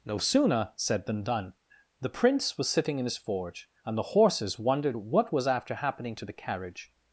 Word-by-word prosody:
No -, -, -4 dB
sooner 245 Hz, -, +3 dB
said 105 Hz, -5 st, -1 dB
than 105 Hz, -2 st, -4 dB
done. 105 Hz, -5 st, -3 dB, 0.5 s
The -, -, -3 dB
prince 260 Hz, +2 st, +2 dB
was -, -, -1 dB
sitting 155 Hz, -3 st, +1 dB
in 125 Hz, -, -2 dB
his 120 Hz, -1 st, -2 dB
forge, 90 Hz, -2 st, -7 dB, 0.2 s
and 110 Hz, -1 st, -4 dB
the 110 Hz, -, -4 dB
horses 175 Hz, -, +5 dB
wondered 130 Hz, +3 st, 0 dB
what 175 Hz, -, +1 dB
was 130 Hz, -, +1 dB
after 130 Hz, -2 st, 0 dB
happening 125 Hz, -5 st, -4 dB
to 110 Hz, -, -10 dB
the 105 Hz, -, -11 dB
carriage. 90 Hz, -3 st, -8 dB
120 Hz, 195 wpm, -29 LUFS, 105-155 Hz, 0.5 s, horses